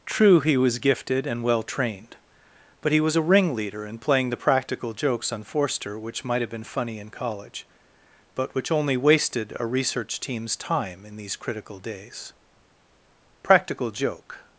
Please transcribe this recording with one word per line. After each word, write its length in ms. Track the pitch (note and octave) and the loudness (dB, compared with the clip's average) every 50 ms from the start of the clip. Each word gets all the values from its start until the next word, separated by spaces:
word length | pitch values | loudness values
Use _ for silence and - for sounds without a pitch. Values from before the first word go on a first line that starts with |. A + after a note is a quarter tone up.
| _ | _
True, 360 | - - - G#3+ G#3 F#3 D#3+ | -8 2 6 8 8 8 8
he 160 | C3+ D#3 C#3+ | 6 4 4
was 220 | B2+ C3 B2+ A#2 | 4 4 4 2
gifted 480 | A#2+ G#2+ C3+ C3+ - - - C3 C3 C3+ | 2 2 2 2 2 0 -2 -2 -2 -2
and 180 | C#3 A#2 A#2+ A#2 | -4 -4 -2 2
well 180 | A#2+ A#2+ A2+ | 2 2 2
trained, 560 | A2 - - - B2+ A#2 G#2 F#2+ A2+ - - - _ _ _ _ _ _ _ - - _ _ _ | 0 -4 -4 -2 -2 -2 -2 -6 -14 -20 -20 -20 _ _ _ _ _ _ _ -20 -20 _ _ _
but 100 | - D3+ | 0 2
he 80 | D3+ D#3 | 2 4
was 160 | D#3 D#3+ D3+ | 2 2 2
a 60 | E3 | 2
ringleader 640 | D#3 E3 F#3+ G3+ F#3+ E3+ C3 G#2+ G#2+ G2+ G2+ G#2+ G#2+ | 4 6 6 6 6 4 -2 -2 -4 -4 -6 -8 -10
in 120 | G#2 A2 | -10 -10
playing 320 | A2+ - - C#3 C3 C3 B2 | -6 0 2 2 2 2 0
the 80 | A#2+ | -4
practical 560 | - - D3 C#3 - - - B2+ - - A#2 A2 | 0 2 2 2 2 2 -2 -6 -6 -6 -8 -6
jokes 380 | - - C#3 B2 A2 - - | -2 0 0 0 0 -4 -6
on 120 | A#2+ G#2+ G#2 | -6 -8 -10
Forster 560 | - - D3+ C#3+ C#3 - - - G#2 G#2 A2 | -4 -2 -2 -2 -2 -4 -6 -8 -8 -8 -8
which 240 | G#2+ A2+ A2+ - - | -8 -8 -10 -8 -4
might 180 | B2+ A#2+ B2 | -2 -2 -2
have 80 | A#2+ G#2+ | -2 -4
been 140 | A#2 A2 A2 | -6 -10 -10
funny 340 | - - C#3 B2 A#2 A2 | -6 -6 -4 -4 -4 -6
in 120 | G#2+ G#2 G#2+ | -10 -12 -14
college, 580 | - - C3 A#2+ G#2+ G2+ G#2 B2 - - - _ _ _ _ _ _ _ _ _ _ _ _ _ _ | -10 -6 -6 -6 -6 -6 -10 -14 -16 -16 -16 _ _ _ _ _ _ _ _ _ _ _ _ _ _
but 200 | - C3 - - | -4 -4 -2 -2
which 160 | C3+ A#2+ - | -6 -2 0
only 260 | E3 D3+ D3 C#3+ C3 | 0 0 2 0 0
wasted 580 | B2 B2+ D3 D#3 D3 - - - A#2+ G#2+ G#2+ A#2+ - | 4 6 6 6 6 4 -2 -2 -4 -4 -4 -6 -6
a 60 | A#2+ | -4
research 540 | A2+ B2 C3 C3 - - B2+ A2 - - - | 0 0 0 -2 0 -4 -4 -6 -6 -8 -10
team's 360 | - - B2+ A2+ A2+ A2+ - | -6 -6 -6 -6 -4 -6 -8
time 500 | - - - E3+ D3 A2+ F#2+ F2+ F2+ G2+ | -8 -4 -2 -2 -2 -2 -4 -8 -12 -16
in 100 | G#2+ G#2 | -14 -12
these 200 | G#2+ G#2 G2 - | -12 -10 -10 -10
critical 440 | - - - A2 G#2+ - - G#2 F#2+ | -8 -6 -6 -6 -6 -8 -12 -16 -10
days. 540 | F#2+ A2+ G#2+ F#2+ G2+ - - - - - _ _ _ _ _ _ _ _ _ _ _ _ _ _ _ _ _ _ _ _ _ _ | -8 -8 -10 -10 -12 -16 -16 -16 -16 -16 _ _ _ _ _ _ _ _ _ _ _ _ _ _ _ _ _ _ _ _ _ _
Practical 500 | - - F#3+ F3+ F3+ - C3+ - C3 A2+ | 4 4 4 4 6 -2 -6 -4 -4 -4
joke. 480 | G2+ G#2+ C3+ A#2+ F2+ D#2+ _ - - - - _ _ | -2 -2 -2 -2 -2 -6 _ -18 -18 -18 -18 _ _